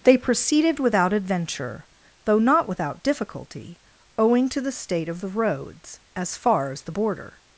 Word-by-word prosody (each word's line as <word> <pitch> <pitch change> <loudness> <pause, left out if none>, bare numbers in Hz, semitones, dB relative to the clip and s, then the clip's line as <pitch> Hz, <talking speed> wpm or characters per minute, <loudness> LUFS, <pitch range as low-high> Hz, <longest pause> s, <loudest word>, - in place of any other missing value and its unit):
They 255 0 +9
proceeded 290 +6 +2
without 205 -8 +3
adventure, 190 -6 -3 0.4
though 215 -1 +4
not 280 +7 +4
without 180 -7 -5
difficulty, 285 +1 -5 0.4
owing 240 +4 +4
to 280 +2 -3
the 275 +1 -3
state 170 -9 -4
of 170 +1 -7
the 200 - -6
roads, 190 -7 -4 0.2
as 180 -1 -4
far 180 - +1
as 140 +1 -10
the 165 - -11
Border. 205 +2 -4
215 Hz, 160 wpm, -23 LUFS, 180-255 Hz, 0.4 s, They